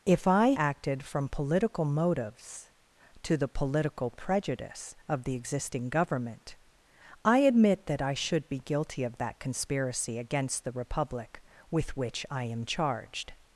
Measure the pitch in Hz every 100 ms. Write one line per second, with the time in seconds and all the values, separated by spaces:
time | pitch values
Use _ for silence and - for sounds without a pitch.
0 | - 175 190 190 240 269 147 139 - 135
1 | 135 151 139 - 139 175 226 - 156 147
2 | 170 165 107 - - - - _ _ _
3 | - - - 156 135 - 139 147 151 -
4 | 123 - - 196 - 127 - - - -
5 | - 139 131 127 120 143 - 131 123 156
6 | 175 135 120 110 - - - _ _ _
7 | - - 214 254 277 233 214 185 - 143
8 | 135 139 - 165 - 135 - 147 156 -
9 | 123 117 120 - 131 123 - 139 131 120
10 | - 117 120 143 135 - - 123 123 -
11 | 143 123 110 - - - - 165 - 135
12 | 120 - - 139 120 117 117 - 151 113
13 | - - - - -